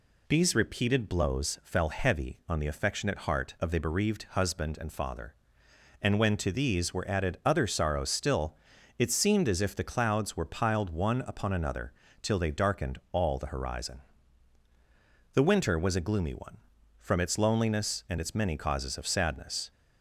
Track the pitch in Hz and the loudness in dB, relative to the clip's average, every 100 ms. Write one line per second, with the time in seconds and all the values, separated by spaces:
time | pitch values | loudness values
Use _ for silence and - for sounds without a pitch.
0 | _ _ _ 151 175 117 101 - 117 131 | _ _ _ 2 4 4 0 0 2 2
1 | 98 87 69 65 71 - - 90 78 - | 0 0 2 0 -2 -6 -2 0 0 2
2 | 135 80 65 - - 80 73 - 104 - | 2 2 -4 -10 -4 -2 -2 0 -2 0
3 | 101 95 - 71 65 - 87 82 78 87 | -4 -2 -2 -2 -2 -4 -2 0 0 0
4 | 104 104 - - 92 - 78 73 78 - | 0 -2 -4 0 0 0 -4 -4 -8 -6
5 | 67 64 57 _ _ _ _ - - - | -6 -6 -12 _ _ _ _ -20 -20 -2
6 | 104 104 110 104 101 92 139 90 85 92 | 2 4 4 2 0 0 0 0 0 -4
7 | - 98 95 87 135 156 107 - 80 71 | -2 0 0 0 0 2 0 0 0 0
8 | 69 - 147 123 76 - _ - - - | -2 -2 0 0 -2 -8 _ -20 -20 -2
9 | 120 - 208 208 143 87 104 - - - | 0 2 2 4 2 2 0 -2 -4 0
10 | 113 107 101 - 78 - 113 110 95 80 | 2 0 -2 -4 -6 0 0 2 -2 -2
11 | 104 123 131 - 104 92 76 62 58 _ | 0 0 -4 -6 -2 0 -2 -4 -8 _
12 | - - - 98 82 73 98 95 67 65 | -20 -12 -2 0 0 2 0 2 -4 -6
13 | _ 87 82 67 71 65 65 62 60 64 | _ 0 0 0 -4 -6 -6 -6 -10 -14
14 | - _ _ _ _ _ _ _ _ _ | -20 _ _ _ _ _ _ _ _ _
15 | _ _ _ - 147 202 - 80 92 90 | _ _ _ 4 6 4 4 2 2 0
16 | 87 107 80 62 - - _ _ _ _ | 0 0 -2 -6 -12 -18 _ _ _ _
17 | - 90 90 - 107 113 113 107 101 - | -2 0 0 2 2 4 2 0 -2 -6
18 | - 85 82 110 101 78 78 69 69 - | -4 -4 -2 -2 0 -2 -2 -2 -4 -8
19 | - 101 82 - - - - _ _ _ | -4 0 0 -2 -8 -8 -8 _ _ _